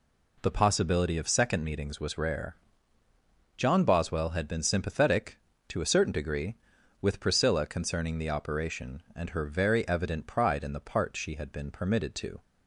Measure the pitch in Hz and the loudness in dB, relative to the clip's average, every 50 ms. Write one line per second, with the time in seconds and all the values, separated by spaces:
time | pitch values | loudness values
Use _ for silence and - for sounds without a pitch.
0 | _ _ _ _ _ _ _ - - 95 - - 104 104 - - 95 80 90 87 | _ _ _ _ _ _ _ -4 -4 -2 2 4 4 4 4 2 2 2 4 4
1 | 90 85 85 80 76 - - - 120 - - 87 78 78 76 73 73 73 73 - | 4 2 0 -2 0 0 2 2 2 2 0 -2 -2 -2 -4 -4 -6 -8 -8 -6
2 | 76 73 - - 78 80 73 65 - 82 - _ _ _ _ _ _ _ _ _ | -6 -6 -4 -2 -2 -2 -2 -4 -6 -8 -12 _ _ _ _ _ _ _ _ _
3 | _ _ _ _ _ _ _ _ _ _ _ - - 127 165 190 175 117 95 85 | _ _ _ _ _ _ _ _ _ _ _ -2 0 2 4 4 6 6 6 6
4 | 85 - 85 80 80 82 82 87 78 76 87 80 80 - - 98 - 95 - - | 4 2 0 0 0 0 -2 -4 -4 -2 -4 -2 0 0 0 0 0 -2 2 2
5 | 143 151 87 110 - - - _ _ _ _ _ _ _ - 90 78 - - 180 | 4 4 4 2 0 -4 -20 _ _ _ _ _ _ _ -6 -4 -2 2 4 4
6 | 202 131 92 90 71 78 76 73 76 98 117 _ _ _ _ _ _ _ _ _ | 2 2 0 -4 -2 -2 -4 -2 -4 -6 -8 _ _ _ _ _ _ _ _ _
7 | - 101 - - - 98 - - - 127 98 78 76 - - 90 87 - - 85 | 0 0 0 2 -2 0 2 4 4 4 4 2 0 -2 -4 -4 -4 -2 -2 -2
8 | 80 82 80 80 80 78 76 73 - - 73 76 80 80 - - - 64 65 73 | -2 -2 -2 -2 -2 -2 -2 -4 -4 -4 -4 -2 -2 -4 -6 -8 -10 -10 -12 -12
9 | _ _ - - 87 87 - 82 76 73 73 90 95 104 113 117 - - 87 85 | _ _ -8 -8 -8 -4 -2 -4 -4 -2 0 2 2 4 2 2 2 0 0 0
10 | 87 80 82 78 - - - 117 120 101 73 73 - 71 71 71 _ - - 110 | 0 -2 -4 -6 -6 -4 0 2 2 2 2 0 -4 -6 -6 -8 _ -2 -2 -2
11 | 92 - - - - 80 78 73 76 71 - 76 71 71 - - 90 92 110 113 | -2 -2 -4 -8 -8 -8 -6 -8 -8 -8 -8 -8 -8 -8 -8 -4 -2 0 0 0
12 | 69 - - - - - - - _ _ _ _ _ | 0 -2 -6 -8 -8 -8 -10 -12 _ _ _ _ _